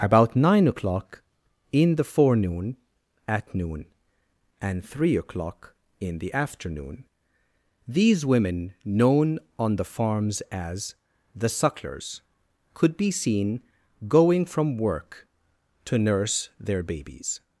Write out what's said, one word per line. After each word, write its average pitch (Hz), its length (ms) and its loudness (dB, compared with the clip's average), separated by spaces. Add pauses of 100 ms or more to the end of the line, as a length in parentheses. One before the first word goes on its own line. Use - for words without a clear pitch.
About 113 320 6
nine 175 320 6
o'clock - 540 -4 (500)
in 160 240 4
the 151 80 -2
forenoon, 110 760 2 (500)
at 107 260 -4
noon, 80 320 -4 (720)
and 92 240 -4
three 151 320 0
o'clock - 600 -8 (240)
in 87 180 -6
the 90 160 -8
afternoon, 85 720 -8 (840)
these 180 380 2
women, 95 480 2 (100)
known 135 540 2 (220)
on 107 160 0
the 95 100 -4
farms 107 560 -2 (100)
as 90 440 -10 (400)
"the 113 140 -2
sucklers," - 720 -6 (520)
could 160 240 0
be 202 140 0
seen 107 500 -2 (460)
going 170 360 4
from 156 320 -4
work 101 520 -6 (580)
to 123 140 0
nurse 107 500 0 (100)
their 98 220 -4
babies. 73 600 -10 (200)